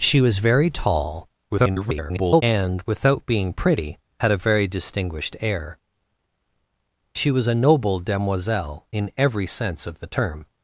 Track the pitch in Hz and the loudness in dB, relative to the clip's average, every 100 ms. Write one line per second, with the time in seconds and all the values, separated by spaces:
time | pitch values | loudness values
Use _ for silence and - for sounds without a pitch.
0 | - 143 123 98 113 127 165 - - 80 | 4 4 4 2 2 4 2 0 0 0
1 | 76 80 - _ _ 101 123 92 104 113 | -2 -8 -14 _ _ 0 2 2 -2 -4
2 | 78 90 90 165 117 107 92 92 - 107 | -4 -2 2 4 4 2 0 -2 -4 0
3 | 135 139 - 113 92 - 180 131 76 - | 2 2 0 0 0 0 2 2 -2 -10
4 | _ _ 113 101 113 107 98 95 - 104 | _ _ 0 2 2 2 2 -2 -4 -4
5 | 92 78 - - 110 95 78 - _ _ | -4 -6 -8 -6 -4 -4 -8 -16 _ _
6 | _ _ _ _ _ _ _ _ _ _ | _ _ _ _ _ _ _ _ _ _
7 | _ - 147 127 117 117 131 156 104 92 | _ -4 0 0 0 2 4 4 2 -2
8 | 90 98 101 95 90 107 78 76 _ 107 | -2 -2 0 -2 -2 -4 -4 -12 _ -4
9 | 101 - 139 107 92 - 107 82 - 80 | -4 0 0 0 -2 -2 -2 -4 -8 -10
10 | - - 101 76 76 _ | -6 -2 -2 -4 -14 _